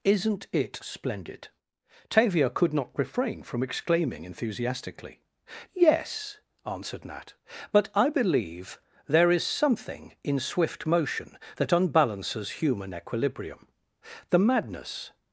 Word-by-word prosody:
"Isn't 200 Hz, 0 st, +2 dB
it -, -, -1 dB
splendid!" -, -, -8 dB, 0.6 s
Tavia 185 Hz, -, +4 dB
could 170 Hz, +2 st, +1 dB
not 145 Hz, -4 st, -3 dB
refrain 220 Hz, -, -2 dB
from 120 Hz, -, -5 dB
exclaiming 130 Hz, -, -1 dB
enthusiastically. 120 Hz, +7 st, -6 dB, 0.5 s
"Yes," 415 Hz, +5 st, +2 dB, 0.3 s
answered -, -, -7 dB
Nat, -, -, -12 dB, 0.4 s
"but 205 Hz, -2 st, +5 dB
I 210 Hz, +7 st, +5 dB
believe 135 Hz, -, -1 dB, 0.3 s
there 165 Hz, +4 st, +6 dB
is 175 Hz, -1 st, +3 dB
something 280 Hz, -6 st, -1 dB
in 140 Hz, -2 st, 0 dB
swift 160 Hz, +5 st, -1 dB
motion 165 Hz, -2 st, 0 dB, 0.2 s
that -, -, -1 dB
unbalances 125 Hz, -, +2 dB
human 100 Hz, -, -1 dB
equilibrium. 85 Hz, -, -5 dB, 0.6 s
The 175 Hz, -, +6 dB
madness 235 Hz, +7 st, 0 dB
165 Hz, 110 wpm, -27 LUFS, 125-210 Hz, 0.6 s, there